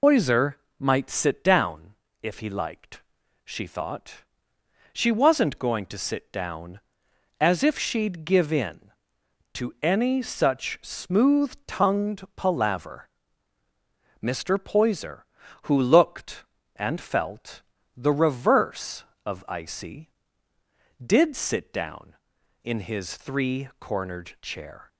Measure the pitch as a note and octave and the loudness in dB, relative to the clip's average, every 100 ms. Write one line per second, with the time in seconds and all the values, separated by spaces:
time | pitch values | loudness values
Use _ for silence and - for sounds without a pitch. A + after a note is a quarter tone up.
0 | C#4+ C#4 C3+ A#2+ C#3 - _ _ C3+ C3+ | 6 6 4 2 2 -4 _ _ 2 2
1 | C3 - D3 - - F3+ F#2+ D#2 F2 _ | 0 -2 0 2 4 4 2 -6 -20 _
2 | _ _ A2 - A2 G2 D#2+ E2+ _ - | _ _ -12 -8 -6 -4 -6 -8 _ -20
3 | _ _ _ _ - - F#2 F#2 D#2+ C3 | _ _ _ _ -14 -10 -8 -6 -8 -10
4 | - - _ _ _ _ _ _ _ - | -14 -20 _ _ _ _ _ _ _ -2
5 | A#3+ A3 C#4+ D#4 G#3+ - B2 A2 F#2+ G2+ | 0 6 4 6 0 0 -2 -2 -4 -8
6 | - G#2+ _ G2+ F2+ E2 E2+ F#2+ _ _ | -6 -6 _ -6 -6 -8 -12 -16 _ _
7 | _ _ _ _ D#3+ F3 D4 - - A3+ | _ _ _ _ 2 4 0 0 -4 -2
8 | G#3+ F3 D#3+ F#3 D3+ D3+ G2 D#2 G2 _ | -2 -6 2 2 4 0 -2 -8 -20 _
9 | _ _ _ _ _ - B2 - D#3 G3 | _ _ _ _ _ -8 -8 -2 0 2
10 | B3 C4 A#3+ - C#3+ C3 - - - - | 2 0 -4 0 0 0 -8 -10 -14 -14
11 | - F#3 C4+ C#4+ C#4+ - - - G3 G3+ | 0 4 6 4 0 -6 -16 0 2 2
12 | G3+ G#3 - - F#3+ D#3 G#2+ F#2 D2+ B1 | -2 -6 -12 -2 0 2 0 0 -8 -16
13 | - _ _ _ _ _ _ _ _ _ | -20 _ _ _ _ _ _ _ _ _
14 | _ _ A2+ B2+ - G3 - G#3 A3+ G3 | _ _ -4 -4 -2 -2 2 2 2 0
15 | D#2 C#2+ _ _ - - - C#3 B2+ D#3+ | -8 -12 _ _ -20 -16 0 2 8 6
16 | - - - - _ _ _ - G#2 E3+ | 6 -2 -16 -18 _ _ _ -6 -4 -4
17 | - G#2 E2 G#2+ - - _ _ _ - | -4 -4 -4 -10 -18 -20 _ _ _ -4
18 | C3 D3 D#3+ B2 D3 C4 E2+ - - - | -2 2 0 2 4 4 2 -8 -14 -14
19 | - _ - F#2 - F2+ E2 - F2 A#2 | -18 _ -8 -8 -8 -10 -8 -12 -12 -14
20 | D#3+ _ _ _ _ _ _ _ _ _ | -18 _ _ _ _ _ _ _ _ _
21 | B2 A3+ D#4+ C4+ - G#2 - G2 D#2+ D2+ | 2 4 4 0 -4 -4 -4 -6 -6 -10
22 | D2+ _ _ _ _ _ A#2+ A2+ F#2+ G#2+ | -20 _ _ _ _ _ -6 -6 -4 -6
23 | F#2 - - C3+ C3 C3 C3+ _ - G2+ | -6 -12 -6 -4 -2 -4 -8 _ -6 -6
24 | F#2 F2+ F2 - - - D2 G1+ - | -4 -8 -12 -16 -12 -12 -12 -18 -20